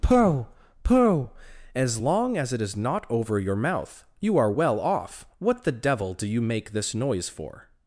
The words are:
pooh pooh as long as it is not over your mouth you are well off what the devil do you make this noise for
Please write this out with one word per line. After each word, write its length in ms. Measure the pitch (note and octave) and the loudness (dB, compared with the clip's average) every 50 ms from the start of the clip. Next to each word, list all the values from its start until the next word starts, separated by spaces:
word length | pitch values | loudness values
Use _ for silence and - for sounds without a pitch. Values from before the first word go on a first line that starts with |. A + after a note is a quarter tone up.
pooh 460 | - - B3 B3+ A#3 F#3+ D3+ C3 A2+ - - _ - _ _ - - | 4 6 6 6 6 4 2 0 -4 -8 -14 _ -20 _ _ -8 2
pooh 460 | - A#3+ B3+ B3 A3+ F#3 D3 B2 G#2+ - - - - - - - - - | 4 4 6 6 4 4 2 -2 -6 -12 -20 -20 -20 -20 -20 -20 -8 -2
as 260 | B2+ C3 B2 A2+ | -2 -2 -2 -2
long 380 | A2 A2 C#3 F3 G#3+ A#3+ B3+ A#3+ | -2 0 0 0 0 0 -2 -2
as 160 | F3+ C3+ A#2+ | -4 -2 -4
it 80 | B2+ A2+ | -2 -4
is 160 | G#2+ G2 G2+ | -4 -4 -4
not 300 | G#2 G#2+ B2 D#3+ G#3 - - | -4 -2 -2 -2 -4 -4 -2
over 280 | A#2+ A#2 A2+ A2 G#2+ | -2 -2 -2 0 -2
your 180 | G2+ F#2+ F#2+ G2 | -2 0 0 -2
mouth 500 | G#2 A#2 E3 F#3 A2 C#2 - - - _ _ _ _ | 0 0 -2 -2 -4 -6 -8 -14 -20 _ _ _ _
you 180 | - G#3+ G#3 | -2 2 2
are 140 | D3+ A2+ G#2+ | 4 2 2
well 300 | G2+ C3 E3 D3 A2 G#2 | 2 2 2 2 0 0
off 460 | - D#3+ G3 - - - - - - - _ _ | 0 0 -2 -2 -4 -8 -16 -20 -20 -20 _ _
what 260 | F3+ A3+ B3 - - | -2 -2 -2 0 -2
the 80 | D#3+ | -4
devil 420 | C3 A2+ - C#3 C#3 G#2+ G2 F#2 F#2+ | -4 0 0 0 0 0 -2 -6 -4
do 120 | - G#2+ | -6 -4
you 140 | G2+ A2 A#2+ | -2 0 0
make 320 | A#2 A2+ A#2 A2 G#2 - | 0 0 -2 -4 -6 -4
this 220 | G#2+ G#2+ G#2 - - | -6 -6 -4 -4 -4
noise 340 | G#2+ C3 C#3 A2+ F2+ E2+ - | -4 -2 -2 -2 -2 -4 -8
for 400 | - - D#2 C#2 - - - _ _ _ _ | -10 -12 -12 -12 -14 -18 -20 _ _ _ _